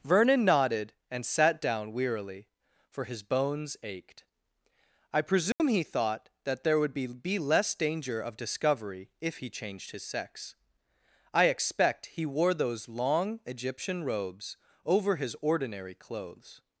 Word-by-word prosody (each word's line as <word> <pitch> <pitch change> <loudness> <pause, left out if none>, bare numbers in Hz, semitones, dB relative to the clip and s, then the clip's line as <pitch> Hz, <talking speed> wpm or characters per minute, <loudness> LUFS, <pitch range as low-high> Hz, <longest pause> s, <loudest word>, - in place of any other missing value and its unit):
Vernon 225 - +6
nodded 125 - +4 0.2
and 125 -1 -4
sat 155 +1 +4
down 110 -5 -1
wearily, 105 -5 -3 0.4
for - - -6
his 120 -2 -8
bones 140 +7 -1
ached. 95 -4 -11 0.9
"I 150 - +4
presume 195 - +2
he 210 -10 +3
thought 110 -6 -2
that 135 -2 -3
there 155 -1 +4
would 150 -2 +1
be 135 -2 -2
be 125 +11 -3
less 160 +5 +3
danger 150 -7 -1
of 115 0 -7
discovery 110 -5 -1
if 165 -1 -3
he 125 - -8
changed 100 -3 -8
his - - -9
sex. - - -7 0.8
I - - +8
expect - - +2
he 165 - -1
wore 165 +5 +2
those 120 -8 -2
long 155 - 0
Egyptian 130 +8 -5
robes 100 -6 -4 0.3
over 195 +2 +3
his 135 -6 -4
ordinary 125 - -1
clothes. - - -11
135 Hz, 145 wpm, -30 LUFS, 110-165 Hz, 0.9 s, I